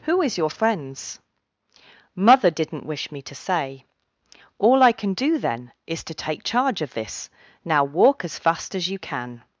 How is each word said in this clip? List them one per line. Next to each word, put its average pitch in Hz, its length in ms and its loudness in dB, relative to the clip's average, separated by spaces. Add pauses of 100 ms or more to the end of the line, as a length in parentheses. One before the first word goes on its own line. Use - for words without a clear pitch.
"Who 359 180 0
is 277 160 -2
your 156 120 0
friends?" 156 680 -4 (960)
"Mother 220 340 6
didn't 156 360 -4
wish 147 260 -8
me 143 100 -10
to 135 140 -14
say." 135 500 -4 (720)
"All 262 260 6
I 247 80 8
can 202 220 -4
do, 294 240 0
then, 123 340 -4 (140)
is - 200 -6
to - 80 -10
take - 300 -6
charge 247 380 -2
of 147 120 -6
this. - 360 -8 (340)
Now 156 200 2
walk 180 420 2
as - 140 -8
fast - 360 -2
as 175 140 -4
you 190 100 -6
can." 123 440 -8 (160)